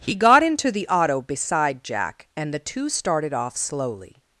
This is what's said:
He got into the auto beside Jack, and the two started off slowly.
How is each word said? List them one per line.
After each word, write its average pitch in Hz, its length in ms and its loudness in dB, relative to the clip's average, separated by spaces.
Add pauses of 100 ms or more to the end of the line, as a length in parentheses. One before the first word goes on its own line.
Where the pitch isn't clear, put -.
He 226 140 -4
got 233 260 8
into 311 300 0
the 202 160 -4
auto 156 340 2
beside 143 640 -2
Jack, 101 520 -6
and 151 160 -4
the 147 60 -4
two 262 320 -6
started 156 460 -2
off 120 200 -4
slowly. 123 680 -6 (160)